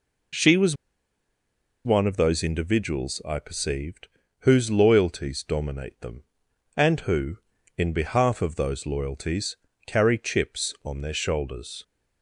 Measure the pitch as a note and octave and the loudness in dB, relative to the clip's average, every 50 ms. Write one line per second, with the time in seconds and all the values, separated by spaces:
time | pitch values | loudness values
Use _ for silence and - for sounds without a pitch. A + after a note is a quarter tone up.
0 | _ _ _ _ _ _ - - - D#3 E3 F#3 G3 F3+ D3 - _ _ _ _ | _ _ _ _ _ _ -6 2 4 6 6 6 4 2 0 -4 _ _ _ _
1 | _ _ _ _ _ _ _ _ _ _ _ _ _ _ _ _ _ A#2+ G#2+ G2+ | _ _ _ _ _ _ _ _ _ _ _ _ _ _ _ _ _ 2 2 4
2 | G2 G2+ F#2+ - E2 E2 E2 - - D#2+ D#2+ E2 E2 E2+ A2 A2+ G2 - D#2 C2+ | 4 2 2 2 2 2 2 2 -2 -2 -2 -2 0 0 0 0 0 -2 -4 -4
3 | B1+ C2+ - - - D#2+ D2+ C#2+ _ - - - - D#2+ C#2 C#2 C#2+ E2 - _ | -4 -6 -8 -10 -8 -6 -6 -6 _ -10 -10 -6 -4 -4 -4 -4 -6 -8 -10 _
4 | - _ _ _ _ _ _ _ - C3+ C3 C3 A#2 A2+ G#2+ G2+ G#2 A2 A#2 G#2+ | -20 _ _ _ _ _ _ _ 4 4 4 4 2 0 4 6 8 8 8 6
5 | F#2 E2+ - - D2+ C#2 C#2 - - - D#2 D2+ D2+ D2 C2+ C2+ C2 G#1 _ _ | 6 2 -2 -6 -8 -8 -8 -8 -6 -4 -4 -2 -2 -4 -6 -8 -10 -12 _ _
6 | - A#1+ A1+ C2 - _ _ _ _ _ _ _ _ _ _ - D3 D#3+ E3 - | -14 -14 -14 -14 -20 _ _ _ _ _ _ _ _ _ _ 0 2 2 2 0
7 | - - F2+ D2+ C2+ C#2 - - _ _ _ _ _ _ _ - F2 E2+ D#2 E2 | 0 -2 0 0 -2 -4 -8 -12 _ _ _ _ _ _ _ -2 -2 0 0 -2
8 | D2+ - - B2 B2+ B2+ A#2 - F#2+ E2 D2+ - C#2+ C#2 C#2 - - D2+ C#2+ C#2+ | -4 0 2 2 2 2 2 0 -4 -4 -2 -2 -2 -2 -4 -6 -6 -6 -4 -4
9 | C#2 C#2 C#2 - - D#2 E2 G2 G2+ - - _ _ _ _ _ _ - - A2+ | -4 -6 -6 -6 -4 -4 -4 -2 -4 -6 -10 _ _ _ _ _ _ -4 0 2
10 | G#2+ A2+ A#2+ A2+ - - - F#2+ D2+ - _ - - - - _ _ D2+ C#2 C#2 | 4 4 2 0 -4 -2 -2 -2 -2 -2 _ -8 -8 -8 -8 _ _ -10 -8 -8
11 | C#2+ D2+ D2+ - - - D#2+ D2+ C#2+ C2+ C2+ A#1+ - - - - - _ _ _ | -8 -6 -6 -6 -2 -2 -2 -2 -2 -6 -8 -12 -12 -14 -16 -18 -18 _ _ _
12 | _ _ _ _ | _ _ _ _